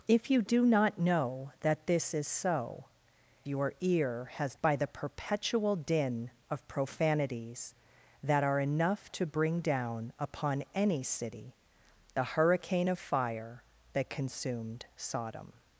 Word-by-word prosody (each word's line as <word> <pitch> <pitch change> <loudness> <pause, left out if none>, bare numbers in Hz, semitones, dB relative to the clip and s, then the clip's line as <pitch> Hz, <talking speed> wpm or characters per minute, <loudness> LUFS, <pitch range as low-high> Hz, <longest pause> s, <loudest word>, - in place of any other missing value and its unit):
If 230 +2 +5
you 260 -2 +6
do 240 +4 +4
not 215 -3 +6
know 140 -6 +1
that 155 0 +1
this 170 -1 +2
is 150 -2 -1
so, 155 -5 -1 0.6
your 140 -1 -1
ear 140 -10 +1
has 145 -5 -3
by 155 -2 +5
the 145 0 0
perpetual 205 +8 -1
din 135 -7 -1 0.2
of 150 - -6
profanities 135 -4 -1 0.5
that 145 0 +4
are 140 0 +3
enough 165 +8 +1
to 185 - -1
bring 160 +1 0
down 120 -7 -2
upon 145 -1 -2
any 195 -8 +2
city 120 0 -5 0.6
the 130 - +2
hurricane 175 +5 +3
of 185 -1 +1
fire 115 -4 -3 0.3
that 135 -2 -1
consumed 120 -4 -5
Sodom. 115 -1 -6
145 Hz, 130 wpm, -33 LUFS, 130-175 Hz, 0.6 s, you